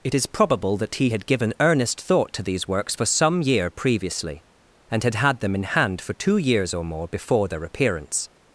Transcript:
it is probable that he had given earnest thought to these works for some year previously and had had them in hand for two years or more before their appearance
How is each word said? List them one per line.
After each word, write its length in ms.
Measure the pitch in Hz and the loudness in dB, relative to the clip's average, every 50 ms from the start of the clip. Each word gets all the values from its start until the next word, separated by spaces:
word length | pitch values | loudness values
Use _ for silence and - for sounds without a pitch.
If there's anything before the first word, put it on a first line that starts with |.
| _ | _
it 120 | 131 131 | 0 0
is 120 | 135 - | 0 0
probable 520 | - - - - 170 135 98 107 95 104 | -2 2 2 4 4 4 0 2 -2 0
that 180 | 98 107 - - | 0 -2 -4 0
he 140 | - 139 | 0 0
had 180 | 123 113 104 - | 0 0 -2 0
given 280 | - 131 117 120 107 - _ | 0 0 2 2 -2 0 _
earnest 400 | 143 165 165 139 120 - - - | 2 4 4 2 2 0 -4 -8
thought 320 | - - 185 170 - - - | 0 2 2 2 2 0 -4
to 100 | - 98 | -6 -4
these 240 | 98 92 90 - | -4 -4 -4 -2
works 280 | - 95 98 104 - - | -2 -2 -2 -2 -4 -4
for 120 | - 117 | -2 -2
some 360 | - - - 160 156 175 180 | 0 2 2 2 2 2 2
year 280 | 156 131 131 104 90 87 | 2 2 2 2 2 -2
previously 760 | - - - 135 120 101 95 87 - - - 82 73 73 _ _ _ _ _ _ _ _ _ _ | -4 -2 0 0 0 2 -2 -4 -6 -6 -6 -8 -8 -10 _ _ _ _ _ _ _ _ _ _
and 120 | 113 110 110 | -2 0 0
had 100 | 123 110 | 0 0
had 260 | 107 131 143 135 120 | 2 2 0 2 0
them 140 | - 101 98 | -2 -2 0
in 100 | 98 98 | -2 -2
hand 380 | - - 165 139 104 92 87 | 0 0 0 2 2 -2 -6
for 100 | - - | -6 -10
two 240 | 104 _ - 196 208 208 | -8 _ 0 2 2 2
years 360 | 156 127 120 104 92 87 - | 4 2 2 2 0 -2 -4
or 100 | 87 85 | -4 -4
more 240 | 82 78 78 85 85 | -4 -6 -6 -6 -6
before 400 | - 98 - - 131 110 101 90 | -6 -8 -2 2 2 2 2 0
their 160 | 90 80 80 | -2 -6 -8
appearance 640 | 85 - - 143 117 90 78 71 - - - - - _ _ _ _ | -10 -2 0 0 0 0 -2 -6 -6 -6 -6 -6 -8 _ _ _ _